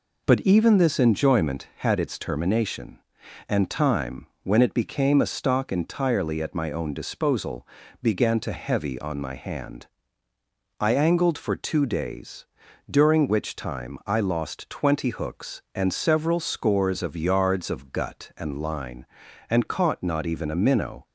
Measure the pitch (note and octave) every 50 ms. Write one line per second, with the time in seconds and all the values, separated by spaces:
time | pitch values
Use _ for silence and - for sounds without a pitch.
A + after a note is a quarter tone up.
0 | _ _ _ _ _ - B2+ A2 - F3+ G3 A3 G#3+ A#3 A3 F#3+ F3 D#3+ - -
1 | B2+ A#2+ G#2 - - C3+ C3 G#2+ E2 C#2+ C2+ C2+ - - _ - - A#2+ G#2 F2+
2 | E2+ - - - - - D#2 D2+ E2+ F2+ G#2+ A#2 A2+ - - - B1 A1 - -
3 | _ _ _ _ - - - - - - G#2 G2+ G2 - - - D#3 C#3 A#2 D#2+
4 | C2 A#1+ B1+ C2 - _ _ _ _ F#2 G#2 A2+ B2 - _ A#2+ G2+ - - -
5 | C3+ C#3 C#3+ C#3+ A#2 - - - - C3+ B2+ C3 C3 - B2 F2+ E2 - - -
6 | C3+ C3 A#2+ G2+ F2 D#2 D#2 D#2 D#2 D2+ - F2 D#2+ D#2 C#2 E2 E2 D2+ C#2+ D#2
7 | D2+ - - _ D#3 D3 C3+ G#2+ - D#2 B1+ B1 - _ - - - - - _
8 | - A#2 G2+ - A#2+ A2+ A#2 A2+ - A#2+ F#2 D#2 - - C3+ F2+ D2 D2 B1+ B1+
9 | - D2+ D2 C#2+ C#2 C2 C2+ - - G2 E2 C#2 A#1+ A1 A1+ B1 - _ _ _
10 | _ _ _ _ _ _ _ _ _ _ _ _ _ _ _ _ G#2+ G#2+ A#2+ C#3
11 | D3 E3 F3 E3 F3 F3 D#3 - - - F#2+ - - - - D3+ C#3+ A#2 F#2+ D#2+
12 | C#2 A#1+ A1+ A#1 - - - - - _ _ _ _ - - _ _ - G#2 C#3+
13 | D3+ D3+ D#3 D#3+ D3 G2 G#2 G#2+ - - - - - F#2+ C#2+ B1+ A#1+ C2 C#2 -
14 | _ - G#2 A2+ G#2+ F#2 F2 E2 D#2+ - - - - _ - - - C#3+ C#3+ C#3
15 | - - - - D#2+ B1+ - _ - - - - _ _ _ F#2+ F#2+ F#2+ - -
16 | - E3+ D#3 D#3 D3+ E3 E3+ E3+ - - - - - A2+ G2+ G2 F#2+ F#2+ F#2 -
17 | - E2 D2 F2 D#2 F2 F#2+ G2 F#2+ F#2 F#2+ F#2+ - - F2 C2 C#2 C2+ - -
18 | C#2 - - _ - - _ - - D2+ C#2+ C#2+ D#2 D#2 D#2 D2 C2 B1 B1 B1
19 | A#1+ _ _ - - - - - - _ A#2+ A#2+ A2+ _ - - F#3 D#3+ - _
20 | - F2+ E2 D#2+ D2+ E2 E2 C#2+ D#2+ D2+ D#2 F2 G2 B2+ C#3 G#2+ C#2+ A1+ A1 B1+
21 | - _